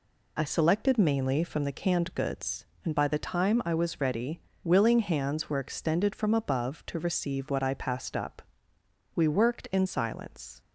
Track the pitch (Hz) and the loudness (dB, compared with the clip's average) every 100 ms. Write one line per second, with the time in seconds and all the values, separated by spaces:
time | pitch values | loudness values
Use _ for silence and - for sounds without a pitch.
0 | _ _ _ - 151 - 160 208 - 247 | _ _ _ -6 -2 2 2 4 2 4
1 | 165 139 131 139 170 151 143 139 185 180 | 4 2 0 0 0 -2 -4 -2 0 0
2 | 170 - 104 - - - - _ 165 151 | 0 -2 -4 -4 -8 -10 -14 _ -4 0
3 | 147 151 - 175 190 233 175 165 170 - | 0 0 -2 0 2 2 0 0 -2 -2
4 | 131 117 123 170 _ _ 165 180 220 240 | -2 -2 -4 -8 _ _ 2 4 6 4
5 | 208 151 139 151 - 139 135 - - 160 | 2 0 0 -2 -2 -4 -4 -4 -2 0
6 | 202 - 208 220 - 127 120 156 - 165 | 0 0 0 0 0 -2 -2 -6 -8 -4
7 | 170 - 139 135 135 139 135 135 - 127 | -4 -4 -4 -4 -2 -2 -2 -2 -4 -4
8 | - 123 - - - _ _ _ _ _ | -4 -6 -6 -10 -20 _ _ _ _ _
9 | _ - 156 156 233 240 - 190 185 - | _ 0 2 4 2 0 -2 0 0 0
10 | 113 - - - - - _ | -2 -4 -10 -14 -18 -18 _